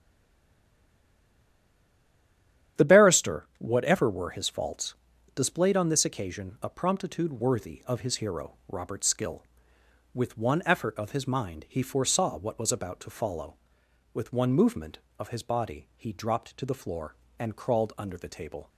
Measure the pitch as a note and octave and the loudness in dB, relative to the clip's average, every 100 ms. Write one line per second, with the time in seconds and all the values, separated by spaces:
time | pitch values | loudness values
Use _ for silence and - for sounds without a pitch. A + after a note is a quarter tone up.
0 | _ _ _ _ _ _ _ _ _ _ | _ _ _ _ _ _ _ _ _ _
1 | _ _ _ _ _ _ _ _ _ _ | _ _ _ _ _ _ _ _ _ _
2 | _ _ _ _ _ _ _ - D3+ F#3+ | _ _ _ _ _ _ _ 2 10 12
3 | G3+ - - D2+ - _ G#2+ B2 C#3 F#3 | 12 8 2 -6 -8 _ 0 0 4 4
4 | A#2+ F#2 E2+ - - - D#2 E2 - - | 4 0 -6 -4 -6 -4 -6 -6 -10 -12
5 | _ _ _ - B2+ - F#3 F#3+ E3+ D3+ | _ _ _ -2 -2 2 2 4 2 2
6 | - - G2 F2 F#2 - G#2+ - F3+ F#3+ | 0 -4 -8 -8 -10 -10 -10 -2 -2 -2
7 | F3 - E3 B2 B2 A#2+ F2 D2+ - B2 | -4 -4 -4 0 0 0 -2 -14 -6 -4
8 | B2 - G#2+ D#2+ C2+ - - F2+ F2+ G2+ | -4 -4 -4 -4 -8 -16 -10 -10 -8 -4
9 | - - F#2+ - _ _ _ _ _ _ | -4 -2 -6 -8 _ _ _ _ _ _
10 | _ B2 A#2+ - A2+ D#3 F3 F3 A#2 - | _ -4 -4 0 0 2 2 0 0 -6
11 | G#2 C#3+ C3 C3 G2 D#2 - C3 B2+ C3+ | -6 -4 -2 -2 -4 -10 -8 -6 -2 0
12 | B2+ - F#3 - G#2 - A2+ A#2 F2+ - | 2 2 0 -2 -8 -4 -4 -4 -6 -10
13 | - - A2 E2 C#2+ - _ _ _ _ | -14 -6 -4 -4 -10 -16 _ _ _ _
14 | _ B2+ A2 A#2+ B2+ C3+ A3+ - D#2 - | _ -8 -4 0 2 4 4 2 -12 -16
15 | _ _ G#2+ A#2 - A#2+ A2 D2 - _ | _ _ -8 -8 -4 -4 -4 -8 -16 _
16 | A#2 F#2 A2+ A#2 - - C3 B2+ G#2+ E2 | -10 -6 -2 -2 -4 -10 -6 -6 -6 -8
17 | D#2 - _ - A2+ - - A#2 A2 - | -8 -14 _ -8 -8 -6 0 2 2 -4
18 | G2+ F2+ F2+ - D#2+ D2+ - | -8 -8 -12 -10 -10 -10 -14